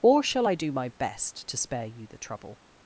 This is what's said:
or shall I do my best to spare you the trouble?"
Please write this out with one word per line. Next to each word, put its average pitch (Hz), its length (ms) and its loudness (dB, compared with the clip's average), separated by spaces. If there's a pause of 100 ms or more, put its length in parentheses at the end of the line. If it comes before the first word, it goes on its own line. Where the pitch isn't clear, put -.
or 277 220 8
shall 247 240 0
I 196 100 4
do 156 160 -2
my 127 180 -4
best - 600 -6
to - 100 -8
spare 117 300 -4
you 113 200 -14
the - 120 -20
trouble?" - 400 -12 (260)